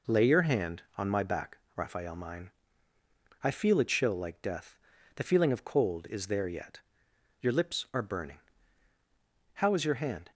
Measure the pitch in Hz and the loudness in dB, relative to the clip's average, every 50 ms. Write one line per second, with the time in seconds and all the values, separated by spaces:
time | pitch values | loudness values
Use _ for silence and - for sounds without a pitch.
0 | _ - 113 107 113 127 147 180 170 156 135 104 87 85 85 87 - _ _ - | _ 2 4 4 6 6 6 4 4 4 2 0 0 -4 -6 -10 -14 _ _ -2
1 | 98 98 101 101 95 92 92 82 - - - _ _ _ _ - 85 - - 90 | 0 2 2 0 0 0 -2 -4 -4 -8 -16 _ _ _ _ -8 -8 -6 -6 -8
2 | 87 85 82 87 87 85 87 87 90 95 _ _ _ _ _ _ _ _ _ _ | -8 -8 -10 -10 -10 -10 -10 -12 -14 -16 _ _ _ _ _ _ _ _ _ _
3 | _ _ _ _ _ _ - _ - 139 135 - - 208 208 160 120 - - - | _ _ _ _ _ _ -18 _ -4 -4 -2 0 2 4 4 4 4 2 2 2
4 | 143 117 98 90 90 85 82 _ - 101 87 80 - - - _ _ _ _ _ | 2 2 2 0 -4 -6 -8 _ -6 -6 -6 -6 -10 -16 -20 _ _ _ _ _
5 | _ _ _ - 131 - 180 180 - 143 123 113 _ - - 147 123 95 87 82 | _ _ _ -10 -2 2 4 4 4 4 2 -2 _ 0 2 2 2 2 0 -4
6 | - - - 101 92 95 104 101 98 90 87 78 - - - - _ _ _ _ | -8 -10 -8 -8 -4 -2 -2 0 0 -2 -4 -8 -10 -12 -18 -20 _ _ _ _
7 | _ _ _ _ _ _ _ _ - 123 120 151 175 - - - - _ - 127 | _ _ _ _ _ _ _ _ -2 2 2 2 0 0 -6 -8 -8 _ -6 -6
8 | 110 98 98 90 80 73 73 - _ _ _ _ _ _ _ _ _ _ _ _ | -4 -4 -6 -6 -6 -8 -14 -18 _ _ _ _ _ _ _ _ _ _ _ _
9 | _ _ _ _ _ _ _ _ _ _ _ - 202 202 208 170 147 151 139 117 | _ _ _ _ _ _ _ _ _ _ _ 0 2 2 2 2 2 0 -2 0
10 | 151 139 104 78 82 - _ | -2 -6 -6 -8 -12 -16 _